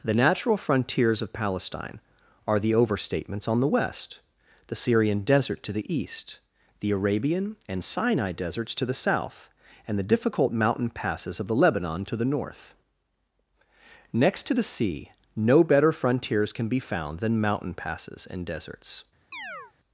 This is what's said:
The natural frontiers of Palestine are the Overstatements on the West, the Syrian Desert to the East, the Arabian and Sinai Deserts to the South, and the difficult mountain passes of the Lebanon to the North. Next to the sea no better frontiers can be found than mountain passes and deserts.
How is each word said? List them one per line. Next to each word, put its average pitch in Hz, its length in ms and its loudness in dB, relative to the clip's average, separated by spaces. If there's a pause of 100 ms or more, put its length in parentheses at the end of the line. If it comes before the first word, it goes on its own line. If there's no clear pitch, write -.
The 110 120 0
natural 175 420 4
frontiers 120 640 2
of 107 120 -8
Palestine 95 640 -4 (480)
are 107 120 4
the 110 120 2
Overstatements 107 760 0
on 113 120 2
the 131 80 2
West, - 520 -2 (460)
the 113 100 -8
Syrian 107 480 2
Desert 139 400 2
to 98 100 -6
the 107 200 -4
East, - 460 -6 (400)
the 104 100 -2
Arabian 156 680 0 (120)
and 95 160 -4
Sinai 175 480 0
Deserts 85 440 -4
to 135 100 -2
the 120 100 -2
South, - 560 -4 (360)
and 107 120 -2
the 95 100 -2
difficult 226 420 2
mountain 113 380 2
passes - 500 -6
of 98 80 -4
the 110 80 0
Lebanon 98 500 2
to 117 120 -6
the 113 80 -2
North. - 480 -6 (1400)
Next 135 320 4
to - 120 0
the 240 80 2
sea 82 480 -4 (220)
no 123 300 6
better 151 300 4
frontiers 123 580 0
can 117 160 -6
be 127 120 -2
found 80 400 -6
than 113 200 0
mountain 104 340 0
passes - 520 -8
and 90 200 -8
deserts. - 600 -10 (880)